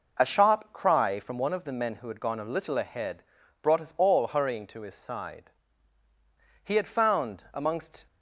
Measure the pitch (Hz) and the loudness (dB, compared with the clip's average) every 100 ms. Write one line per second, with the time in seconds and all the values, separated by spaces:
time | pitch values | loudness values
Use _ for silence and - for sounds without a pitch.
0 | _ - 127 - 208 214 - - 190 156 | _ -2 0 6 6 4 -2 -2 2 4
1 | 107 101 - 123 139 180 147 123 120 107 | 2 -2 -6 -4 -4 -4 -6 -4 -4 -6
2 | 120 107 117 113 107 151 180 131 101 123 | -10 -6 -4 -4 -6 -6 -4 -4 -4 -6
3 | 104 90 _ _ _ _ 151 160 151 - | -8 -8 _ _ _ _ 2 2 0 0
4 | 190 165 117 147 135 117 104 113 104 - | 4 4 2 -2 -2 -4 -8 -12 -14 -14
5 | - 120 90 78 _ _ _ _ _ _ | -10 -8 -8 -12 _ _ _ _ _ _
6 | _ _ _ _ _ _ - 208 - - | _ _ _ _ _ _ 0 0 0 2
7 | 220 185 123 95 - 139 151 165 - - | 2 2 -2 -8 -12 -4 -2 -2 -8 -20
8 | _ _ | _ _